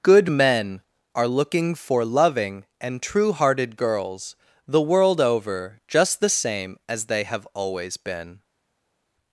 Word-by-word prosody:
Good 190 -2 +8
men 125 -10 +2 0.3
are 120 0 +1
looking 155 +7 -1
for 130 -5 -1
loving 115 - +1 0.2
and 125 0 -8
true 210 +1 +1
hearted 135 - +1
girls 95 -4 -4 0.3
the 155 +3 +3
world 185 +2 +3
over 105 -3 -1
just 160 +4 +3
the 210 0 +2
same 100 - -1
as 110 -1 -4
they 105 -2 -1
have 105 -1 -8
always 95 -2 -6
been. 85 +2 -10
120 Hz, 135 wpm, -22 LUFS, 100-155 Hz, 0.3 s, Good